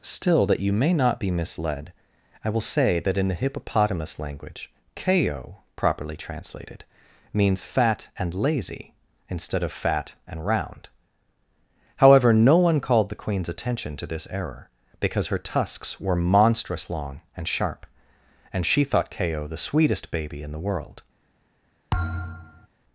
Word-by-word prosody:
Still, - - +3
that - - +2
you 100 +1 0
may 135 - +2
not 125 -7 +2
be 95 -3 -2
misled, 80 -2 -3 0.5
I 110 - -1
will 115 +1 -1
say 125 - +3
that 95 0 -1
in 95 0 +1
the 95 - -1
hippopotamus 105 - -1
language 75 -2 -10 0.2
"Keo," 145 - -1 0.2
properly 75 +1 -2
translated, - - -11 0.5
means 100 -2 +2
"fat 115 -5 +1
and 85 -3 -3
lazy" 125 +5 -2 0.4
instead - - -1
of - - -3
fat - - -3
and 80 -1 -9
round. 110 +3 -3 1.1
However, 135 -3 +9
no 120 +9 +7
one 170 -4 +4
called 115 -6 +2
the - - -10
queen's 95 -5 -3
attention 115 -5 -4
to - - -7
this 80 -1 -5
error, 95 -2 -7 0.3
because - - 0
her - - -1
tusks - - -1
were 95 -2 0
monstrous 95 0 +3
long 70 -5 -7 0.2
and - - -7
sharp, - - -1 0.7
and 90 -2 -2
she 145 - +5
thought 140 - 0
Keo 80 -5 -3
the 80 +1 -8
sweetest 155 - +3
baby 75 -3 -6
in 75 0 -10
the 80 +4 -8
world. 95 -7 -5
95 Hz, 145 wpm, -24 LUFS, 80-120 Hz, 1.1 s, However